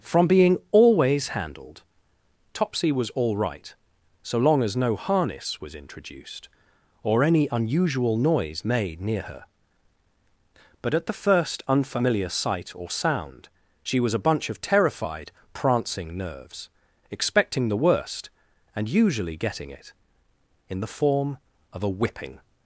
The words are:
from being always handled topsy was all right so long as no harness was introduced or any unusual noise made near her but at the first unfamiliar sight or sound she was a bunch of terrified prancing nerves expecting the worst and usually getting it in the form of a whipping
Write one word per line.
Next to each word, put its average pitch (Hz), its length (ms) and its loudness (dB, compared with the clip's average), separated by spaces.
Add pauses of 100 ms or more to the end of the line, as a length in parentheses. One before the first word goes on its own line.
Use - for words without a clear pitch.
from 170 260 4
being 185 300 6 (140)
always 165 580 6
handled 76 540 -8 (680)
topsy - 380 -2
was 123 200 0
all 117 260 0
right 87 360 -6 (500)
so - 140 -4
long 139 260 4
as 104 120 -2
no 123 200 0
harness 151 680 -4
was 78 140 -12
introduced 71 760 -16 (540)
or 113 200 2
any 156 280 4
unusual 123 680 0
noise 117 480 0
made 104 340 -2
near 101 240 -2
her - 220 -14 (1400)
but 120 140 -2
at 165 100 -2
the 208 80 -4
first 185 540 0
unfamiliar 123 600 0
sight - 460 -4
or 87 140 -10
sound 85 580 -4 (360)
she - 160 -2
was 117 160 0
a 101 100 -4
bunch 156 240 2
of 107 100 -8
terrified 110 720 0 (220)
prancing 98 640 -2
nerves 76 520 -10 (420)
expecting 127 580 0
the 104 80 0
worst 131 540 0 (440)
and 107 140 -4
usually 120 480 0
getting 82 320 -6
it - 240 -18 (760)
in 95 120 -6
the 107 140 -6
form 139 440 0 (340)
of 90 120 -6
a 104 60 0
whipping 95 520 -6 (240)